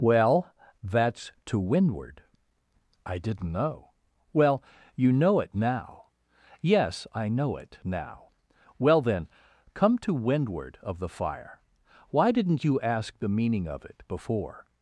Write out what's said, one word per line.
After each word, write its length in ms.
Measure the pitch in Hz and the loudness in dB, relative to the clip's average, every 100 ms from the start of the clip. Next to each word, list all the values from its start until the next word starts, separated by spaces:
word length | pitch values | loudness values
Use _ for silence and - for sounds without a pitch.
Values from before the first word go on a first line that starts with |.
"Well, 500 | 117 113 113 160 - _ - _ | 4 4 4 2 0 _ -20 _
that's 500 | 98 113 117 - - _ | -2 2 2 -2 -18 _
to 140 | - 107 | -4 -2
windward." 640 | 92 160 185 80 62 - _ _ _ _ _ _ _ _ | 2 2 2 0 -10 -18 _ _ _ _ _ _ _ _
"I 140 | - 90 | -8 -6
didn't 320 | 107 95 87 | -6 -6 -4
know." 400 | 85 151 - - _ _ _ _ | -2 -4 -6 -18 _ _ _ _
"Well, 300 | 156 147 139 - - - | 2 4 2 -6 -20 -16
you 160 | - 127 | 2 4
know 280 | 127 175 196 | 6 4 2
it 140 | 87 | 0
now." 520 | 98 117 127 76 - _ _ _ _ _ - | -2 -2 -2 -8 -20 _ _ _ _ _ -6
"Yes, 440 | 160 202 98 - - | 2 2 2 -6 -10
I 140 | 120 107 | -6 -2
know 300 | 120 143 73 | -2 -2 -4
it 220 | 71 - | -10 -12
now." 460 | 92 90 69 - - _ _ _ _ _ | -8 -6 -8 -16 -20 _ _ _ _ _
"Well, 240 | 127 160 | 2 4
then, 260 | 120 95 - _ _ _ _ | 2 -2 -6 _ _ _ _
come 240 | - 208 240 | 0 2 2
to 160 | - | -2
windward 640 | 151 113 147 127 82 65 - | -2 0 0 -2 -6 -10 -12
of 200 | - 87 | -10 -8
the 100 | 90 | -8
fire. 500 | - 85 67 - - _ _ _ _ _ | -6 -6 -6 -16 -20 _ _ _ _ _
Why 240 | 139 208 | 0 2
didn't 340 | 240 185 160 | 2 0 0
you 160 | 156 131 | 2 0
ask 380 | 113 113 107 _ | 0 -2 -6 _
the 120 | 107 | -2
meaning 380 | 104 117 110 82 | 0 0 -2 -4
of 160 | 71 | -8
it 180 | - - - | -12 -20 -12
before?" 600 | 92 - 110 87 - - _ | -10 -4 -6 -6 -14 -20 _